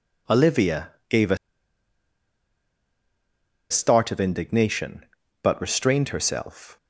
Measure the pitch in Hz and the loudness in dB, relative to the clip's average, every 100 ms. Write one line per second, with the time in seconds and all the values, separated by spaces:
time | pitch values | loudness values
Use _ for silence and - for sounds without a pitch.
0 | _ _ - 117 160 156 92 78 82 _ | _ _ 0 4 4 4 0 -2 -8 _
1 | _ 113 101 92 _ _ _ _ _ _ | _ 0 2 0 _ _ _ _ _ _
2 | _ _ _ _ _ _ _ _ _ _ | _ _ _ _ _ _ _ _ _ _
3 | _ _ _ _ _ _ _ - - 117 | _ _ _ _ _ _ _ -4 2 2
4 | 110 - 95 85 85 117 110 - - - | 2 -2 -2 -2 -2 0 0 -2 -10 -14
5 | _ _ _ _ 101 - 90 - 131 139 | _ _ _ _ -2 -2 -4 -2 0 0
6 | 139 80 - 64 - - - - | -2 -4 -6 -6 -10 -18 -20 -20